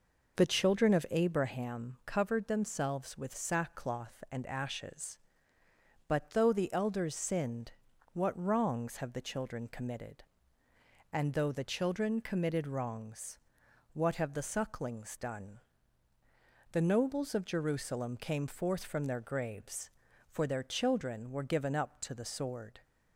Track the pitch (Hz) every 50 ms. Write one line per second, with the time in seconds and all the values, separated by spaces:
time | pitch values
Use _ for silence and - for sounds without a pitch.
0 | _ _ _ _ _ _ _ - 180 - - - - 190 196 196 233 214 202 170
1 | - - 127 165 175 175 160 151 135 123 - 127 123 120 120 117 117 123 127 -
2 | _ - - 202 202 196 226 226 202 - 214 214 208 - - - 143 139 139 139
3 | 135 - - - 139 131 - - - - 175 170 165 - - - - 127 120 120
4 | 120 117 - - - - 139 131 123 - 131 135 139 135 - - - - - -
5 | - - - _ _ _ _ _ _ _ _ _ _ _ _ _ _ _ _ _
6 | _ - 156 147 - - - 220 226 233 220 202 185 - - 175 202 214 196 202
7 | 180 156 - - - - 190 180 143 120 117 117 117 - - _ _ _ _ _
8 | _ _ _ 175 185 196 - - 180 190 214 233 233 180 123 117 117 120 - -
9 | 135 123 123 127 - - - 139 131 127 120 117 117 113 - - 127 123 120 113
10 | 110 107 - - - _ _ _ _ _ _ _ _ _ _ _ _ _ _ -
11 | - _ - 156 147 147 135 156 147 147 135 143 131 - - - 185 180 185 -
12 | 214 214 220 226 - - 202 185 170 165 160 165 151 143 135 135 123 117 113 113
13 | 110 110 110 - - - - _ _ _ _ _ _ _ - _ _ _ _ 156
14 | 160 165 165 - 165 143 143 151 - - - 214 220 214 - - 143 120 117 110
15 | 110 - - - - 120 113 104 95 101 101 117 _ _ _ _ _ _ _ _
16 | _ _ _ _ _ _ _ _ _ _ _ - - - - 170 165 170 196 220
17 | 262 269 269 285 285 - - 214 180 - - 170 151 156 147 135 - - 139 120
18 | 123 120 123 117 - - 156 143 143 139 - - 180 180 190 175 - - - 151
19 | 147 135 127 120 113 - 139 139 123 117 107 95 - - - - - - _ _
20 | _ _ - - - _ - - 156 135 139 131 127 _ - - 247 254 262 226
21 | - 127 117 110 113 123 127 139 139 127 165 151 135 139 139 151 135 - - -
22 | - - 135 110 117 - - - 143 127 127 120 110 107 _ - _ _ _ _
23 | _ _ _